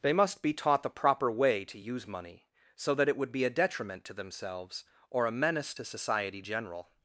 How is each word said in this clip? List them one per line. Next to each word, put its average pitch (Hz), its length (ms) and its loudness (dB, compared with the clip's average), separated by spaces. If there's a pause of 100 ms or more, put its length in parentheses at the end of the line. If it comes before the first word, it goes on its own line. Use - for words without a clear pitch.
They 143 120 4
must 190 280 4
be 151 120 0
taught 143 300 2
the 135 60 -2
proper 139 420 4
way 113 340 4
to - 140 -14
use 110 300 -6
money, 90 400 -10 (280)
so - 180 0
that 143 140 4
it 143 80 2
would 127 160 -2
be 131 120 0
a 127 60 2
detriment 117 560 -2
to - 80 -14
themselves 92 720 -10 (260)
or 120 160 2
a 113 60 0
menace 147 420 -2
to 117 120 -10
society 101 560 -4
general. 95 480 -8 (160)